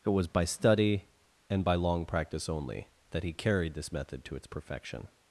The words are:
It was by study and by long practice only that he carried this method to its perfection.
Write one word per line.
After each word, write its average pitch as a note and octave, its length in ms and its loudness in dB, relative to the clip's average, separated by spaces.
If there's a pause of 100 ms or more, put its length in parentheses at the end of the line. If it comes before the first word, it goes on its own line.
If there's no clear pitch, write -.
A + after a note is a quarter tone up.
It G#2+ 40 2
was F#2+ 180 4
by F2 180 2
study G#2+ 640 2 (400)
and G2 140 2
by F2 120 4
long F2 300 2
practice E2+ 440 -4
only C2 400 -6 (220)
that E2+ 120 -2
he F2 100 -4
carried F2 400 2
this D2+ 180 -8
method C#2 340 -8
to - 100 -10
its C2 120 -12
perfection. - 640 -10 (200)